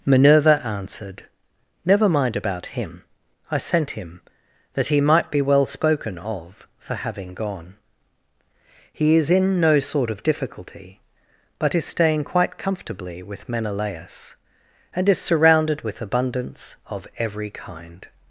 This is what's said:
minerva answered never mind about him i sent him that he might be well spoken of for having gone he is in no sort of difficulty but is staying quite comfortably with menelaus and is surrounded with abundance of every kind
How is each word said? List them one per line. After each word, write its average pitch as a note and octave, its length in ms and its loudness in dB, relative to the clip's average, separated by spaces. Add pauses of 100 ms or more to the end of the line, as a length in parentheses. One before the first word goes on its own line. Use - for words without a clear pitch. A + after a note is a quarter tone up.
minerva C#3+ 600 6
answered G2+ 600 -8 (600)
never G3+ 240 4
mind C3+ 260 2
about F#2+ 320 -4 (100)
him F2 260 -8 (480)
i D3+ 60 -2
sent D#3+ 340 0
him E2+ 300 -12 (520)
that C3+ 140 0
he D3 120 2
might D3+ 300 2
be D3 120 0
well C#3 260 2
spoken D3 500 -2
of F2+ 500 -10 (120)
for - 160 -6
having G2+ 400 -8
gone F#2+ 400 -8 (1160)
he D#3 240 2
is D3+ 140 2
in F#3 300 2
no D#3+ 200 4
sort C3+ 300 0
of G#2+ 140 -6
difficulty - 760 -6 (580)
but D3+ 160 0
is E3 100 0
staying D#3 380 0
quite - 340 0
comfortably F#2 640 -6
with G2 260 -10
menelaus G#2 880 -6 (600)
and F#3+ 120 0
is G3 140 4
surrounded D#3 600 4
with A2 180 -6
abundance B2+ 720 -4 (120)
of G2 200 -8 (100)
every G#2 340 -6
kind E2+ 560 -14 (240)